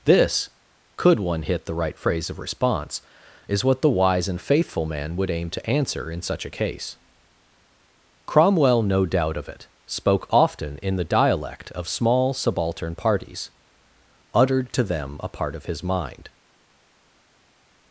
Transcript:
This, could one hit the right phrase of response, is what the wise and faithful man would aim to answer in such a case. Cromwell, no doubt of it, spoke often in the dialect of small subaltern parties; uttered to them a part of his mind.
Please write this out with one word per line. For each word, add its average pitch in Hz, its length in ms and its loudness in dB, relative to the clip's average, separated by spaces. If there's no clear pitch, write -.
This, - 440 4
could 170 220 6
one 85 240 -2
hit 85 220 -2
the 82 100 -6
right 80 220 -2
phrase 85 320 -2
of - 100 -8
response, - 600 -2
is 101 160 -2
what 131 180 2
the 151 80 4
wise 92 380 2
and 87 140 -4
faithful 143 440 0
man 78 300 -4
would 92 140 0
aim 85 220 -2
to - 180 -8
answer 117 400 -2
in 82 120 -6
such - 240 -6
a 82 60 -8
case. - 460 -6
Cromwell, 151 560 4
no 98 240 2
doubt 80 320 -2
of 73 120 -10
it, - 180 -18
spoke - 460 0
often 113 480 2
in 98 160 -2
the 90 80 -2
dialect 101 680 0
of 87 160 -6
small 127 460 2
subaltern 85 600 -2
parties; - 560 -2
uttered 131 400 2
to 127 120 0
them 73 360 -4
a - 80 -8
part 76 280 -4
of 76 100 -10
his 80 160 -6
mind. 90 480 -4